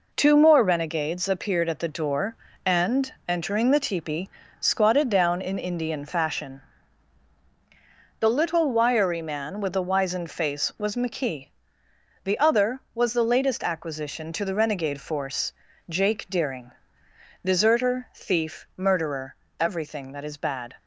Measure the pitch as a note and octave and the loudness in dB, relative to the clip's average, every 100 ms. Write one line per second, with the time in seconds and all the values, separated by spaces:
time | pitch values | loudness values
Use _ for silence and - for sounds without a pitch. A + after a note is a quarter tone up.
0 | _ - D4 D4 D#4 D4 G3 E3+ E3 D#3+ | _ 2 6 8 8 8 6 2 0 -2
1 | D3 F3+ G3 F#3 - F3 E3 D#3 E3 D3 | -2 -2 -2 -2 0 0 0 -2 -4 -2
2 | D3+ C#3 G3+ - - - - F3 F#3 C4 | -2 0 -2 -6 -20 -6 0 2 2 0
3 | C4 - - F3 D#3+ G#3 A#3+ C#4+ - F3+ | -2 -8 -4 -4 -2 0 2 2 0 -4
4 | D#3+ D#3 F#3+ - - _ - - G#3 B3 | -4 -6 -6 -16 -20 _ -4 2 4 4
5 | C4+ G3 F3 F3 - G3 F#3 F3 D#3+ D3+ | 2 2 2 0 -2 -4 -4 -2 -2 -4
6 | C#3+ E3+ D#3+ - C3+ C3+ - _ _ _ | -4 -2 -2 -4 -10 -14 -20 _ _ _
7 | _ _ _ _ _ _ _ _ _ _ | _ _ _ _ _ _ _ _ _ _
8 | _ _ A3 B3 E4 E4+ D4+ A3+ A#3 A#3+ | _ _ 2 2 2 2 2 4 4 4
9 | F#3 E3+ D#3+ D3 C#3 G3+ G3 F#3 F3+ F#3+ | 2 0 -4 -6 -6 -4 -2 -2 2 0
10 | F#3 F3+ E3+ - D#3 C#3+ - - G#3 A#3+ | 2 -2 -6 -2 -4 -2 -6 -4 -4 -2
11 | B3 - B3 D3 C3+ _ _ _ _ _ | -4 -2 -4 -4 -12 _ _ _ _ _
12 | _ _ - G3+ D#4 A#3 G#3 C4 _ A#3 | _ _ -4 2 4 4 0 -2 _ -2
13 | A#3 A#3+ A3+ B3 C4+ B3+ - D#3+ E3 D3+ | 0 2 2 2 2 -2 -6 -6 -8 -8
14 | D3+ - D#3+ D#3+ F#3+ F#3+ A3+ F#3+ D#3 C#3 | -8 -8 -8 -6 -4 0 0 0 -2 -4
15 | - D3+ C3+ - - _ _ _ - D#3+ | -6 -6 -4 -6 -6 _ _ _ -8 -2
16 | G3 G#3+ - F#3+ D3 C3 B2 - _ _ | 0 -2 -4 -2 -2 -6 -14 -20 _ _
17 | _ _ - - F#3 F3+ G#3+ A#3+ B3+ B3+ | _ _ -20 -8 -2 2 2 2 0 -4
18 | - - - E3+ D#3+ - - - F#3+ F#3 | -8 -20 -2 -2 -2 -10 -18 -4 0 0
19 | D#3 C#3 C3+ - _ _ E3+ F3 D3 C#3+ | 0 -4 -8 -16 _ _ -2 -2 -6 -8
20 | C3 C#3+ D3 D3 D#3 C3 A#2+ - | -10 -8 -8 -6 -4 -4 -10 -14